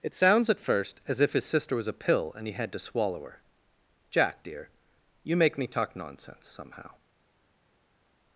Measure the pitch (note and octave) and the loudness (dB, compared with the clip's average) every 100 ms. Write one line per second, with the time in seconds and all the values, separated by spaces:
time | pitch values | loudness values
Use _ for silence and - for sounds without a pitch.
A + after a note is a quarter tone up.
0 | D3+ - F#3 A3 A#3 - - G#2 G2 - | -6 4 6 6 4 0 2 0 0 -8
1 | - B2 C#3 C3+ - D#3 - A#2+ G#2+ - | -6 2 2 2 0 -2 0 -4 -2 -4
2 | - C3 D#2+ A2+ A2 G2 A2 G2 - A#2+ | 2 2 2 -6 -8 -6 -6 -6 -4 -2
3 | G#2 F2 C#2 - _ _ _ _ _ _ | -2 -2 -10 -16 _ _ _ _ _ _
4 | _ E3+ G#2+ - F2 D2+ D#2+ _ _ _ | _ 0 0 -2 -12 -12 -14 _ _ _
5 | _ _ - F3 D#3+ - B2+ B2 G#2+ F#2+ | _ _ -2 2 2 2 -4 -2 -4 -6
6 | D#2 C#2 - - - - C#2+ - - - | -12 -12 -18 -18 -18 -16 -16 -16 -18 -20
7 | _ _ _ _ _ _ _ _ _ _ | _ _ _ _ _ _ _ _ _ _
8 | _ _ _ | _ _ _